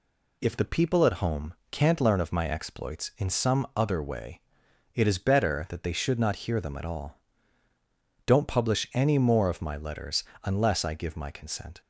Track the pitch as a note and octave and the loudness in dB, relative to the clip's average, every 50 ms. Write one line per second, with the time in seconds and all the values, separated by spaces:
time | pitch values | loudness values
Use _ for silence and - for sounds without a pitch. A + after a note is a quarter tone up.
0 | _ _ _ _ _ _ _ _ - A2+ - - G#2 - - D#3 E3+ D#3+ - F3 | _ _ _ _ _ _ _ _ -2 -2 0 0 -2 -2 2 0 2 2 4 4
1 | D#3+ B2+ - - G2 E2+ D#2 D2 D2 D#2+ - _ _ _ - - D3 D#3 E3+ - | 4 4 4 2 -2 -2 0 -2 -6 -8 -12 _ _ _ -2 2 4 4 4 4
2 | C3+ A2+ G2+ F#2 E2+ - - E2+ E2 D2+ C#2+ D#2+ - - _ - - B1 D2+ - | 4 4 4 4 0 0 0 -2 -2 -2 -4 -6 -6 -10 _ -10 -8 -8 -6 -8
3 | - - _ - G2 F#2 - - - B2+ C3 C#3 - - _ - A2+ G2 F#2+ D#2+ | -8 -10 _ -4 -2 -2 0 0 0 2 0 0 -2 -4 _ -2 -2 0 0 -2
4 | D2 C#2 C2+ A#1 A1 A#1+ D#2+ _ _ _ _ _ _ _ _ _ _ _ _ B2 | -2 -4 -6 -8 -8 -12 -14 _ _ _ _ _ _ _ _ _ _ _ _ 2
5 | A2 G#2 F#2 F2+ _ C3+ C3+ C#3 A2+ E2 C#2+ D2 E2+ - F2 D#2+ - F2 E2 - | 2 2 2 2 _ 4 4 4 4 2 -2 -2 -4 -8 -10 -6 -4 -4 -4 -2
6 | - - B2+ A#2 A#2 G#2+ G2+ - - - A#2 A2 F2+ D#2+ C#2 C#2+ - E2+ E2+ D2 | -2 -2 0 2 0 0 0 -4 -4 -2 -2 -2 -2 -4 -8 -6 -6 -6 -6 -6
7 | D2 D2+ - _ _ _ _ _ _ _ _ _ _ _ _ _ _ _ _ _ | -8 -10 -14 _ _ _ _ _ _ _ _ _ _ _ _ _ _ _ _ _
8 | _ _ _ _ _ - B2 D3 C#3 - - B2+ A2+ A2+ G#2 - - - - A#2+ | _ _ _ _ _ 4 4 4 4 2 -2 0 2 2 0 0 -2 -2 0 0
9 | C3+ D3+ D3+ C#3 B2+ A#2+ A#2 A2+ G2+ F2+ E2+ - E2+ D#2 D2 D2+ D2+ D2+ D2 - | 2 4 4 4 4 4 4 4 4 2 0 -2 -6 -6 -6 -6 -6 -8 -8 -8
10 | C#2 C#2+ - - - - - - - G2 F#2+ G2+ A2+ A2 F2 - - D#2+ D#2 D#2+ | -8 -6 -6 -6 -6 -8 -20 -8 -4 -2 0 2 2 2 0 0 -2 -4 -4 -4
11 | F2+ D#2+ - E2+ C#2+ C#2+ - - - D#2 - - - - D#2+ - _ | -6 -6 -6 -6 -10 -10 -10 -14 -12 -10 -10 -10 -10 -14 -16 -16 _